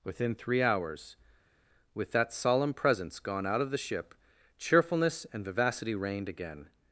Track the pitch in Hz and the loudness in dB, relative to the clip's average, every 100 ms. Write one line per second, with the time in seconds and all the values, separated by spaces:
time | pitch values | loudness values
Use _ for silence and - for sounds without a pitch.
0 | 98 90 120 113 - 123 123 101 82 78 | -10 -2 -2 -2 0 2 4 2 0 -8
1 | - - - _ _ _ _ _ _ 107 | -14 -20 -20 _ _ _ _ _ _ -6
2 | 101 120 117 - 123 127 143 - 143 107 | 0 0 0 0 4 4 2 2 2 2
3 | 85 - - 98 95 110 139 139 - 95 | -2 -8 -6 -2 0 0 0 -4 -4 -6
4 | - - _ _ _ _ - 165 - 165 | -6 -18 _ _ _ _ 4 4 6 0
5 | 165 160 - 110 98 92 123 - 113 104 | 0 -2 -10 -8 -4 2 0 0 -4 -2
6 | 98 101 98 85 85 76 73 _ _ | -2 -4 -6 -8 -10 -10 -16 _ _